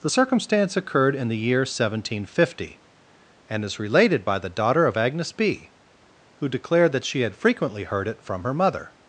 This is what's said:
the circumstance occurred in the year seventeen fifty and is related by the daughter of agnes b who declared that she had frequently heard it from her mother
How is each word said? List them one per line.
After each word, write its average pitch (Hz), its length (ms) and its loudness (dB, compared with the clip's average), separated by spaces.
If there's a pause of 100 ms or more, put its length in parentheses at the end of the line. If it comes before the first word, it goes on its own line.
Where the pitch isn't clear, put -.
the 156 80 -2
circumstance 214 680 2
occurred 143 400 2
in 127 100 -4
the 113 100 -2
year 123 280 2
seventeen 107 600 -2
fifty - 540 -2 (720)
and 107 160 -4
is 101 160 -10
related 139 440 4
by 98 140 0
the 92 140 -6
daughter 123 340 2
of 117 100 2
agnes 131 380 -2
b - 400 -4 (640)
who 143 140 -6
declared 170 420 2
that 131 140 -4
she - 160 -4
had 107 160 -2
frequently 139 480 -2
heard 98 240 -2
it 113 120 -8
from 92 220 -6
her 123 100 -2
mother 170 420 -2 (140)